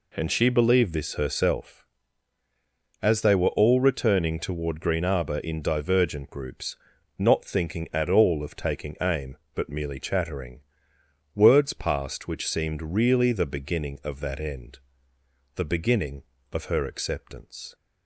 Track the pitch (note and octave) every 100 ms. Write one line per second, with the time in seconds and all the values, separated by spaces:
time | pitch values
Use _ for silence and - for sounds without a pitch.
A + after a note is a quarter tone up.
0 | _ - D#2+ - B2 B2 A#2 B2+ G#2 D#2+
1 | D2 - C#2+ - F2+ C2 - - _ _
2 | _ _ _ _ _ _ _ _ _ _
3 | G#2 A2 G#2+ G2 F2+ - A2 B2+ C3+ C3
4 | A2+ G2 E2 E2 - F2 E2 D#2+ F2 E2
5 | F2+ F#2 D#2 D2+ E2 D#2+ D#2+ D#2 D2+ F#2
6 | E2+ D2+ C#2 C#2+ C2 - - - _ _
7 | _ - G2+ B2+ - G2 E2 E2+ E2 D#2+
8 | D#2 G2 G#2 D#2 D2 - - D2 D2+ D#2
9 | F2+ D#2+ C2+ C2+ _ - - D2 D2 C2+
10 | - F#2+ E2 C#2+ B1 B1+ _ _ _ _
11 | _ _ _ G2+ A2 C#3 C#3+ - - C#2+
12 | C#2 - - D#2+ - E2 D#2+ D#2 D#2+ F#2+
13 | A#2+ B2+ B2 A2 D2+ C#2+ C#2 E2 D2 C#2
14 | D2+ C#2 C#2+ C2+ D#2 C2+ A#1+ - _ _
15 | _ _ _ _ _ - D#2 E2+ D#2+ A#2+
16 | D2 C#2 _ _ _ E2 - E2 C#2 -
17 | - D2 _ A#1+ G1+ - - - _ _